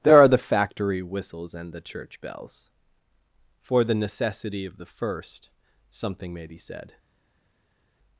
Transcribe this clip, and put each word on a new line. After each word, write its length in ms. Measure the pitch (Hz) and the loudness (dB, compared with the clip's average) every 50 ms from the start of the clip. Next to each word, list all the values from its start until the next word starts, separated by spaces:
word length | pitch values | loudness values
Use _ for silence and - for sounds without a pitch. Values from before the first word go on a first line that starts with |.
| - | 8
There 160 | 156 156 147 | 10 10 10
are 80 | 143 | 10
the 100 | 131 131 | 10 6
factory 640 | 117 - - 110 101 104 101 - - 104 98 95 92 | 2 2 0 0 0 0 -2 -4 -6 -4 -4 -4 -4
whistles 520 | 92 87 92 98 92 - - 82 85 87 - | -6 -6 -8 -8 -8 -8 -12 -12 -12 -12 -12
and 200 | 85 87 87 80 | -12 -12 -12 -14
the 80 | 85 | -14
church 400 | - - - - - - - - | -16 -12 -14 -14 -14 -14 -18 -16
bells. 500 | - 73 - - - - - - - _ _ _ _ _ _ _ _ _ _ _ _ _ _ _ _ _ _ _ | -14 -14 -12 -12 -16 -18 -20 -20 -20 _ _ _ _ _ _ _ _ _ _ _ _ _ _ _ _ _ _ _
For 220 | _ - 127 123 117 | _ 2 2 2 4
the 120 | 110 110 | 4 0
necessity 720 | 107 107 101 - - 123 110 101 - - 107 98 98 95 | 0 0 -4 -4 -4 -4 -4 -4 -6 -8 -8 -6 -6 -8
of 120 | 92 - | -10 -12
the 80 | - 90 | -14 -20
first 640 | - - - 120 110 92 80 - - - - - _ _ _ _ _ _ _ _ _ | -20 -10 -6 -6 -6 -6 -8 -10 -14 -18 -18 -20 _ _ _ _ _ _ _ _ _
something 420 | - - - 104 92 - 95 87 87 | -12 -8 -8 -8 -6 -8 -10 -12 -10
may 140 | 85 82 | -12 -14
be 100 | 82 82 | -14 -16
said. 360 | - - - - - - - - _ _ _ _ _ _ _ _ _ _ _ _ _ _ _ _ _ _ _ _ _ _ _ _ | -18 -16 -14 -14 -14 -14 -18 -20 _ _ _ _ _ _ _ _ _ _ _ _ _ _ _ _ _ _ _ _ _ _ _ _